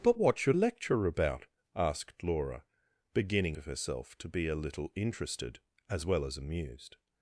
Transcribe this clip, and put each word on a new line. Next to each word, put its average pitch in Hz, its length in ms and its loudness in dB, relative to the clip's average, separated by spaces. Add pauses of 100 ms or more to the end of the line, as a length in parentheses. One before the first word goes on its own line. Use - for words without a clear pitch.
"But 240 140 6
what 180 220 4
should 139 180 4
lecture 170 520 2
about?" 78 400 0 (300)
asked - 480 -2
Laura, 73 420 -2 (460)
beginning 95 440 0
of 76 100 -12
herself 65 540 -6
to - 80 -12
be 85 200 -2
a 78 80 0
little 73 400 -6
interested 98 640 -6 (300)
as 82 160 -4
well 85 200 2
as 67 120 -6
amused. 71 600 -8 (240)